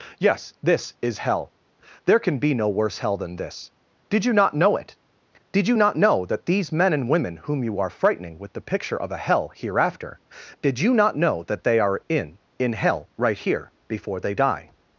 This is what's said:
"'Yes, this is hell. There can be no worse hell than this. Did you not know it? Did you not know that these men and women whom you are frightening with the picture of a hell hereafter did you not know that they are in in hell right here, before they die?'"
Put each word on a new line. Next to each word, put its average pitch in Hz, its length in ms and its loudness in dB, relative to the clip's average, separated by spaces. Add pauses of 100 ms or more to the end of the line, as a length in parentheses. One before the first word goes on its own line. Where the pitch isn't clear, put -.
(180)
"'Yes, - 460 0
this 156 400 0
is 120 160 -2
hell. 92 340 -4 (520)
There 208 120 6
can 165 220 0
be 143 160 0
no 110 120 2
worse 104 300 0
hell 104 200 -2
than 87 180 -8
this. 82 340 -10 (400)
Did 202 160 0
you 240 80 2
not 208 220 2
know 175 200 4
it? - 220 -10 (540)
Did 185 160 2
you 240 100 4
not 208 220 4
know 156 260 4
that 107 220 -2
these 185 260 0
men 170 220 2
and 127 160 -2
women 123 260 0
whom 135 300 -4
you 104 140 -2
are 92 100 0
frightening 87 480 -2
with 101 160 -14
the - 180 -8
picture - 300 -4
of 95 100 -6
a 90 60 -6
hell 104 360 -2
hereafter 117 680 -4 (400)
did 131 180 0
you 226 140 2
not 214 240 4
know 139 260 0
that 104 200 -4
they 117 160 4
are 98 280 2
in 92 300 -4 (200)
in 123 140 0
hell 101 460 -2
right 113 220 0
here, 107 340 -4 (160)
before 101 320 -6
they 101 120 -2
die?'" 123 360 -2 (280)